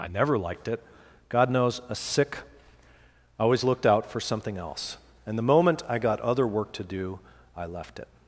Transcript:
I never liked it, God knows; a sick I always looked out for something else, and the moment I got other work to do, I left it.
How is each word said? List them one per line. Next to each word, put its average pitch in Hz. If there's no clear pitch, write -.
I 85
never 117
liked 87
it, 113
God 127
knows; 123
a 107
sick -
I 110
always 120
looked 123
out 107
for 120
something 107
else, 82
and 110
the 110
moment 160
I 117
got 110
other 123
work 107
to 107
do, 92
I 87
left 85
it. -